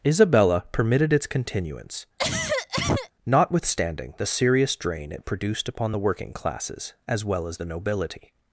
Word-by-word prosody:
Isabella 120 - +6
permitted 130 - +3
its 145 - +3
continuance, 105 - -5 1.2
notwithstanding 80 -7 +2
the - - -3
serious 130 +2 +3
drain 80 -3 -6
it - - -12
produced 105 +3 -3
upon 115 -3 -3
the 110 - -3
working 105 +1 -2
classes - - -6
as 115 -4 -2
well 90 -4 -2
as 85 0 -8
the 85 - -8
nobility. 95 +4 -5
105 Hz, 135 wpm, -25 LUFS, 85-125 Hz, 1.2 s, Isabella